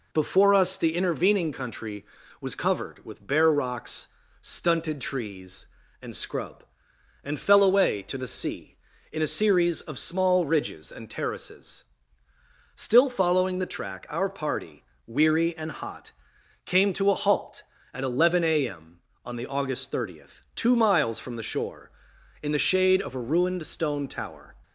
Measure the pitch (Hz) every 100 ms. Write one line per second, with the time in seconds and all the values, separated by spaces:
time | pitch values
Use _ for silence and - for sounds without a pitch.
0 | _ - 151 190 196 196 180 - 165 165
1 | 185 143 190 208 160 - 123 - 110 104
2 | - - - - 135 - 185 156 92 -
3 | 120 104 - 147 160 147 127 120 - -
4 | - _ _ _ - - 175 165 165 147
5 | - 135 107 95 92 - - _ _ _
6 | 123 107 - 139 95 - - _ _ _
7 | _ _ 139 147 - 202 196 196 165 104
8 | - 131 127 - 156 95 76 _ _ _
9 | _ 160 151 - 214 180 175 160 - 139
10 | - 180 185 185 151 156 107 82 - -
11 | 113 - 139 104 - 76 - - _ _
12 | _ _ _ _ _ _ _ - - 233
13 | 269 - 180 180 185 185 185 - 101 95
14 | - 156 196 - 151 120 87 73 _ _
15 | - 117 156 156 170 160 160 - 113 80
16 | - _ _ _ _ _ - 185 202 -
17 | 196 185 196 160 - - - _ _ 131
18 | 131 123 170 175 165 160 123 85 80 90
19 | _ _ 120 120 123 135 135 135 - 139
20 | 107 80 71 - _ - 233 240 220 175
21 | 120 113 - 117 107 143 110 78 - _
22 | - - - - 147 147 - 185 185 185
23 | 156 127 120 165 180 180 156 - 151 147
24 | 139 - 101 76 - - _